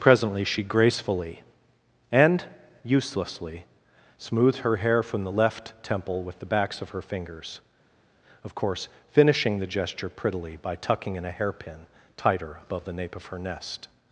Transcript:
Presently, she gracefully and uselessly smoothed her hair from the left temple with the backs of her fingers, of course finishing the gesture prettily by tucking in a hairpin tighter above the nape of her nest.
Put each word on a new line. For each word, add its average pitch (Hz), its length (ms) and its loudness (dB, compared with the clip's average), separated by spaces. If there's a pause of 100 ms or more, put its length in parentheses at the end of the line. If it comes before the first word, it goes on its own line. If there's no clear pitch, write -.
Presently, 107 420 6
she 101 200 -2
gracefully 98 800 0 (680)
and 156 320 6 (400)
uselessly 90 800 -2 (520)
smoothed 123 440 2
her 113 160 2
hair 117 260 2
from 104 200 -4
the 95 80 -4
left 107 440 0 (100)
temple 92 400 -4
with 90 160 -12
the 104 60 -12
backs 101 360 -2
of 98 100 -10
her 95 100 -6
fingers, 85 580 -10 (840)
of 107 100 -12
course - 360 -4 (240)
finishing 139 480 4
the 95 60 -4
gesture 92 420 -4
prettily 87 520 -6
by 90 140 -6
tucking 101 400 -2
in 87 80 -6
a 90 80 -6
hairpin 82 560 -8 (300)
tighter 87 460 -2
above 90 200 -6
the 92 80 -8
nape 87 240 -6
of 90 120 -14
her 92 120 -10
nest. - 480 -10 (240)